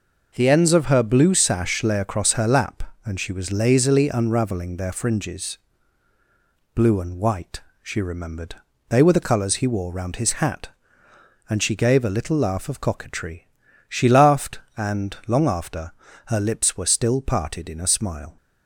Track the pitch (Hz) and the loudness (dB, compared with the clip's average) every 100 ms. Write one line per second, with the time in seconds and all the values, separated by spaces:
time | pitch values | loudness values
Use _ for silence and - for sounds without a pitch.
0 | _ _ _ - 127 151 170 170 139 135 | _ _ _ 0 4 6 6 4 4 2
1 | 110 123 165 185 - 90 90 - 113 104 | 4 4 4 4 0 0 -2 -2 -2 -2
2 | 98 - 98 - 110 135 98 _ - - | -2 -2 -2 0 2 2 2 _ -10 -8
3 | - 92 - 92 87 101 117 131 127 139 | -8 -8 -6 -8 -4 0 4 4 4 2
4 | 143 120 113 117 107 92 87 90 92 - | 2 0 0 0 0 -4 -6 -6 -6 -4
5 | 123 107 90 85 - - _ _ _ _ | -2 -2 -4 -10 -10 -12 _ _ _ _
6 | _ _ _ _ _ _ _ - 113 101 | _ _ _ _ _ _ _ 2 2 2
7 | 87 90 110 95 80 - - _ - 110 | -4 -4 -2 -2 -8 -18 -20 _ -8 -6
8 | 92 87 85 82 82 - _ _ _ 117 | -4 -6 -8 -10 -12 -14 _ _ _ 4
9 | 165 170 - 113 98 - 127 110 90 90 | 6 4 2 0 0 -2 -2 -2 -4 -6
10 | 90 - 113 - 151 - - _ _ _ | -8 -4 -4 -2 -4 -4 -14 _ _ _
11 | _ _ _ _ _ 107 - 107 117 135 | _ _ _ _ _ -4 -2 0 2 2
12 | 117 101 - 156 110 95 - 135 - - | 2 -4 -2 -2 0 -2 -8 -4 -4 -4
13 | - - 87 82 _ _ _ _ _ - | -10 -10 -10 -14 _ _ _ _ _ 0
14 | 123 127 147 139 - - _ - 104 104 | 4 8 6 4 -4 -14 _ -6 -4 -2
15 | 98 - - 120 156 87 - 85 80 _ | -6 -8 -2 0 0 -2 -6 -12 -12 _
16 | - - - 110 104 110 - - 90 - | -20 -20 -6 -2 -2 -2 -2 -2 -4 0
17 | 117 131 - 113 76 - 80 80 90 - | 0 -2 -2 -4 -4 -10 -12 -8 -4 -2
18 | 104 76 76 _ _ _ | -4 -8 -14 _ _ _